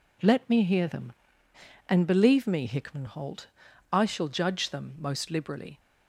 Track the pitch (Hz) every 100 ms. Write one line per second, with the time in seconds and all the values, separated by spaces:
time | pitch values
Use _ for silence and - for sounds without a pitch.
0 | _ _ 185 254 - 233 185 190 170 -
1 | 127 - _ _ _ - - - - 180
2 | 170 185 226 269 226 165 123 131 - 147
3 | 127 151 143 - - _ - _ _ 180
4 | 214 - 151 131 180 185 - 143 131 143
5 | 147 135 - 160 147 143 - 147 _ _